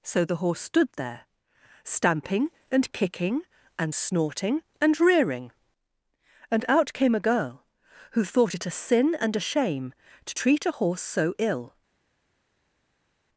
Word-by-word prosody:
So 175 -2 0
the 175 0 -2
horse 170 -1 -2
stood 330 -4 +2
there 125 -4 -8 0.6
stamping, 195 - 0 0.2
and 265 -1 +1
kicking, 195 - -2 0.4
and 160 -2 -2
snorting, 190 - -1 0.2
and 310 +1 +4
rearing, 280 - +4 1.0
and 225 +2 +1
out 315 -4 +4
came 260 -3 +3
a 220 - -2
girl 215 - 0 0.5
who 225 -2 +2
thought 215 +2 +2
it 185 - -6
a - - -3
sin 255 - +2
and 220 -1 0
a 205 - -2
shame 145 - -1 0.3
to - - -6
treat 290 +7 +2
a 315 -6 -2
horse 180 -2 0
so 165 +4 -1
ill. 200 - -3
210 Hz, 140 wpm, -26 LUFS, 170-265 Hz, 1.0 s, and